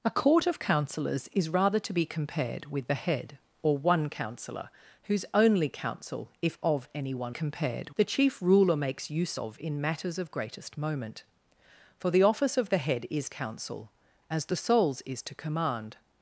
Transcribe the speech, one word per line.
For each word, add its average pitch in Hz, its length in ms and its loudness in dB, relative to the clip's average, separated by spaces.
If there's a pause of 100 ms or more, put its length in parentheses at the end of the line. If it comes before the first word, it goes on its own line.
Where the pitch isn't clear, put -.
A 233 80 2
court 330 360 4
of 349 100 -2
counsellors 147 720 0
is 180 160 2
rather 190 320 2
to 208 140 -6
be 170 140 2
compared 143 640 -4
with 139 160 -4
the 143 80 2
head, 131 420 -2 (240)
or 147 160 2
one 156 320 2
counsellor, 117 640 -8 (320)
whose 202 280 -2
only 208 380 6
counsel - 600 -6 (100)
(if 165 220 0
of 147 320 0
any 135 180 -4
one 123 220 -6
compared) 135 640 -4
the 208 80 4
chief - 380 2
ruler 185 340 6
makes 139 340 -4
use 156 300 -2
of 110 220 -6
in 147 200 -4
matters 160 380 -4
of 180 140 -6
greatest - 480 -8
moment: 143 460 -6 (760)
for 180 100 -2
the 185 140 6
office 226 340 2
of 226 120 -2
the 185 100 2
head 127 320 0
is 143 180 -2
counsel, 110 600 -8 (400)
as 156 180 -2
the 185 100 -2
soul's 185 460 2
is 131 180 -8
to - 140 -12
command. 147 600 -4 (260)